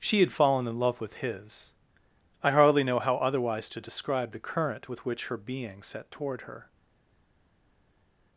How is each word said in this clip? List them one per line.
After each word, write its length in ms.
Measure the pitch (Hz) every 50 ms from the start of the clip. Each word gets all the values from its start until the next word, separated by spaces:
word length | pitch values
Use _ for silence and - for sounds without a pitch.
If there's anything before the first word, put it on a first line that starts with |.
| -
She 160 | - 220 208
had 140 | 185 127 -
fallen 340 | - 151 139 135 127 123
in 120 | 117 113 117
love 200 | 123 123 120 -
with 180 | 113 104 -
his 580 | - - 123 104 95 104 107 - - - - _ _ _ _ _ _ _ _ _ _ _ _ _ _ -
I 60 | 147
hardly 340 | 139 147 147 147 143 147 135
know 140 | 131 123
how 200 | 120 107 131 123
otherwise 520 | - 131 131 139 135 120 117 110 107 104 -
to 100 | - 120
describe 520 | 104 - - - - - 139 131 123 113
the 80 | 110 110
current 500 | - - - 170 160 139 110 104 -
with 160 | - 127 - -
which 240 | 127 120 - -
her 80 | - 123
being 460 | 107 101 113 127 135 123 104 95 98
set 280 | 104 - - 117 - _
toward 320 | - - 147 139 131 120
her. 280 | - - 117 113 - _ _ _ _ _ _ _ _ _ _ _ _ _ _ _ _ _ _ _ _ _ _ _ _ _ _ _ _ _ _ _ _ _ _